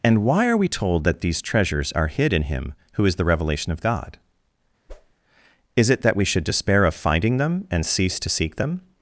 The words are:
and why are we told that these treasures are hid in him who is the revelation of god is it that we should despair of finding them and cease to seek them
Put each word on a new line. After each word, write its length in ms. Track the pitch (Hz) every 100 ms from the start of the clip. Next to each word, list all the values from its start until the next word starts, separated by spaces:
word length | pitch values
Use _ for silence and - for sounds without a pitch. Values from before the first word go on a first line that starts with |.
and 200 | 117 110
why 240 | 107 170 240
are 100 | 226
we 100 | -
told 360 | - 98 87
that 180 | 78 80
these 200 | 87 82
treasures 500 | - 113 92 73 71
are 160 | - 78
hid 260 | - 151
in 100 | 90
him 300 | 71 67 69 - _
who 120 | -
is 120 | 101 87
the 80 |
revelation 460 | 85 82 78 73 -
of 100 | 82
god 360 | 110 117 - - _ _ _ _ _ _ _ - _ _ _ _ _ _ _ -
is 120 | 113
it 140 | 123
that 140 | 117 104
we 80 |
should 200 | 98 92
despair 400 | 82 - - 98
of 100 | 90
finding 440 | - 82 80 107 127
them 260 | 151 180 -
and 160 | - -
cease 320 | - 92 -
to 80 | -
seek 280 | - 80 -
them 260 | 147 180 _ _